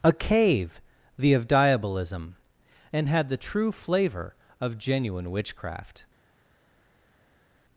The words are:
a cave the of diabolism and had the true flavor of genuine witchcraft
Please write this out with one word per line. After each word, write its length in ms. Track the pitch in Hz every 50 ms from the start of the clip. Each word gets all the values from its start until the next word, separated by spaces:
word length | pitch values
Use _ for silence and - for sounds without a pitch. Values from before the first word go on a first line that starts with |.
| -
a 100 | 165 165
cave 680 | - - - 214 226 226 202 147 101 87 82 - - - _ _ _ _ _ _
the 180 | - 131 143 139
of 140 | 123 117
diabolism 880 | 113 147 135 143 143 131 113 104 101 95 95 92 85 98 87 82 85 90 _ _ _ _ _ _ _ _ _ _ _
and 160 | - 151 151 139
had 200 | 160 165 151 131
the 80 | 135
true 360 | 127 - - - 208 220 220
flavor 640 | 196 - - - 175 196 196 160 101 87 85 95 _ _ _ _ _ _
of 180 | 127 123 117 110
genuine 500 | - 127 131 135 127 107 92 90 90 87
witchcraft 760 | 90 101 107 - - - - 85 82 - - - - - - _ _ _ _ _ _ _ _ _ _ _ _ _ _ _ _ _ _ _ _ _ _ _ _ _ _ _ _ _ _ _ _ _ _